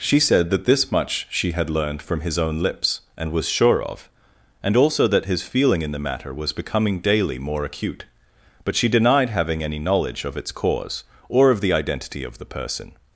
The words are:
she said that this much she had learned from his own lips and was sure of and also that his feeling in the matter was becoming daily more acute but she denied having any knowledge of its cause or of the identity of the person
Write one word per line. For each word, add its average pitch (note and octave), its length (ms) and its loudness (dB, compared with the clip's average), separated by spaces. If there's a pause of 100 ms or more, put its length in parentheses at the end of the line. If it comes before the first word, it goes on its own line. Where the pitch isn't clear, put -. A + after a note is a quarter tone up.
she D3 160 4
said F2+ 300 4
that F#2+ 160 0
this C3+ 260 2
much - 380 -2
she - 220 -2
had D#2+ 180 -2
learned D2+ 320 -2
from D#2+ 200 -4
his E2 180 -2
own D#2+ 240 0
lips - 380 -2 (140)
and D#2+ 160 -4
was D#2+ 160 0
sure A2 360 4
of - 260 -10 (540)
and G#2 120 0
also C#3 300 4
that F#2+ 240 2
his F2+ 140 -2
feeling A#2+ 400 2
in D2+ 80 -4
the C#2+ 100 -6
matter C2+ 320 -6
was C#2+ 200 -6
becoming G2+ 480 -2
daily G2+ 360 0
more D2 280 -4
acute - 400 -8 (600)
but G2+ 100 -2
she - 120 2
denied A#2+ 420 4
having D#2+ 340 -2
any D2+ 140 -4
knowledge D2+ 480 -2
of C#2 120 -4
its - 140 -8
cause - 520 -4 (260)
or C3 220 6
of G#2 100 2
the F#2+ 120 2
identity C#2+ 500 -4
of A#1+ 160 -12
the - 100 -14
person A#1 440 -8 (220)